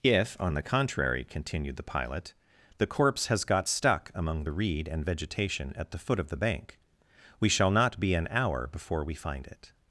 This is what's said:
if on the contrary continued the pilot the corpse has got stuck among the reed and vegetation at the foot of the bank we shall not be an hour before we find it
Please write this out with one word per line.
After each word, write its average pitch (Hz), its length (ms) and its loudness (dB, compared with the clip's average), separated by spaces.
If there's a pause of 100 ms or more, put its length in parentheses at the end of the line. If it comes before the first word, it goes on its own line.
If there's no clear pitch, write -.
if 117 360 6
on 90 160 0
the 73 80 0
contrary 67 600 0
continued 73 540 -6
the - 60 -10
pilot 67 500 -6 (440)
the 107 100 2
corpse - 400 2
has 110 160 2
got 95 260 2
stuck - 480 0
among 80 300 -2
the 76 100 -4
reed 80 360 -2
and 78 160 -4
vegetation 87 720 -4
at - 140 -8
the - 80 -8
foot 123 220 -2
of 78 80 -6
the 78 80 -6
bank 101 420 -4 (640)
we 110 80 4
shall 95 220 4
not 117 280 2
be 98 160 2
an 82 160 0
hour 90 360 -2
before 78 380 -4
we 78 100 -4
find 69 320 -8
it - 260 -20 (180)